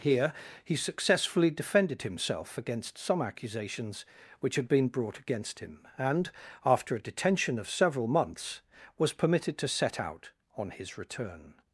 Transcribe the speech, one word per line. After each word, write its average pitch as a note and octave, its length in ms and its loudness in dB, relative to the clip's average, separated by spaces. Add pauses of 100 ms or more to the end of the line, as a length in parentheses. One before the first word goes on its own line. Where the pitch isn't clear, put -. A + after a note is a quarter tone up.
Here C#3 320 4 (320)
he E3 100 0
successfully E3+ 760 2
defended D#3+ 500 2
himself - 560 -4
against A#2 400 -6
some F3+ 240 0
accusations G#2+ 840 -6 (360)
which - 160 0
had B2+ 120 0
been C3+ 200 6
brought A#2+ 320 -2
against - 400 -6
him, D#2 360 -14
and, C#3+ 360 0 (340)
after B2+ 300 4
a G#2 60 -6
detention E3 580 0
of G2+ 100 -8
several C3+ 380 2
months, B2 540 0 (360)
was D#3 160 2
permitted E3 460 2
to C#3+ 80 -2
set - 340 0
out E2 320 -8 (240)
on G2+ 140 -6
his - 260 -12
return. F2 640 -10 (140)